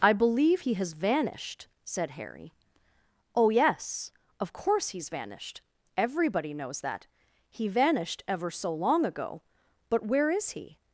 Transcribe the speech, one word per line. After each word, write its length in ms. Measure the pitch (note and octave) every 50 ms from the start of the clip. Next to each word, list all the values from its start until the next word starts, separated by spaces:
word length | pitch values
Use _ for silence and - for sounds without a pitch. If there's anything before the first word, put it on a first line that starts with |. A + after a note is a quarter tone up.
"I 120 | F#3+ G#3 G#3+
believe 480 | G3+ A#3 A#3 A#3 B3+ D4 D#4+ F4+ F4+
he 140 | - C4 A3+
has 180 | F3+ G3 E3+ D#3
vanished," 720 | D3+ E3+ G3+ B3+ D#4 C#4 - - - - - - _ - _ _ _ _
said 280 | - - F#3+ E3+ D3
Harry. 420 | C3+ C#3+ A2 C2 A#1+ C#2+ E2 E3 _ _ _ _ _ _ _ _ _ _ _ _ _ _ _ _ _
"Oh 140 | B3 A3+ A3
yes, 640 | A3 A#3 C#4+ D#4 F3+ - - - - - - - _ _ _ _ _ _
of 140 | G3+ - -
course 360 | - - F#4+ G#4 G4+ - -
he's 200 | - F3+ D3+ -
vanished. 520 | D#3+ C#3+ A2+ G#2 G2+ - - - - - _ _ _ _ _ _ _
Everybody 560 | - G#3 A#3+ C#4 E4 E4+ D4 F3 E3 D3+ D3+ D3
knows 280 | D3 C#3 B2+ C#3+ -
that 260 | - C#3 A2+ - - _ _ _ _ _ _ _ _ _
he 160 | _ - A3
vanished 560 | G#3 F#3+ A#3 C4+ D#4+ E4 G3 E3 - - - -
ever 220 | - G3+ E3+ F3 F3
so 240 | - - - F3 D#3+
long 320 | D#3 F3 A3+ D4+ E4+ D#4
ago; 360 | F#3+ - - B2 - - F3+ _ _ _ _ _ _ _ _ _ _
but 160 | A3+ A3+ A3+
where 260 | G#3 B3 - G3 G3+
is 200 | E4+ G#4 - -
he?" 280 | - D#3+ - - - _ _ _